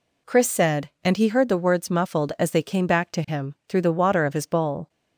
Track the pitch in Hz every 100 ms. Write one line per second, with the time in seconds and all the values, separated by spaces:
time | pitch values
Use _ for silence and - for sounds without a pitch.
0 | _ _ - 247 247 - 165 147 139 _
1 | 180 190 220 233 262 185 180 180 - 170
2 | 185 165 143 - 170 165 - 190 180 170
3 | 175 - 151 151 139 - _ 190 170 165
4 | 185 190 147 151 - 170 156 143 165 _
5 | _